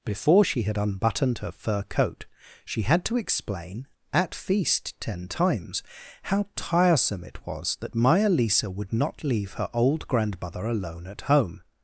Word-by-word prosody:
Before 150 Hz, -, +5 dB
she 125 Hz, -, 0 dB
had 105 Hz, +1 st, -2 dB
unbuttoned 110 Hz, +5 st, 0 dB
her -, -, -6 dB
fur 105 Hz, -2 st, -3 dB
coat 100 Hz, -, -2 dB, 0.4 s
she -, -, -3 dB
had 170 Hz, -, +3 dB
to 240 Hz, -, 0 dB
explain, 100 Hz, -, -3 dB, 0.3 s
at 180 Hz, +3 st, +2 dB
feast 190 Hz, -1 st, 0 dB
ten 90 Hz, -5 st, -6 dB
times, -, -, -1 dB, 0.4 s
how 200 Hz, +1 st, 0 dB
tiresome 165 Hz, -, +3 dB
it -, -, -15 dB
was -, -, -3 dB
that -, -, -8 dB
Maia 160 Hz, -, +4 dB
Lisa 115 Hz, -, +3 dB
would 95 Hz, +2 st, -7 dB
not 145 Hz, +7 st, -1 dB
leave 105 Hz, -8 st, -1 dB
her -, -, -4 dB
old 130 Hz, +6 st, +1 dB
Grandmother 105 Hz, -, -2 dB
alone 90 Hz, -7 st, -4 dB
at 100 Hz, +3 st, -11 dB
home. 140 Hz, -11 st, +2 dB
115 Hz, 155 wpm, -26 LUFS, 100-155 Hz, 0.4 s, Before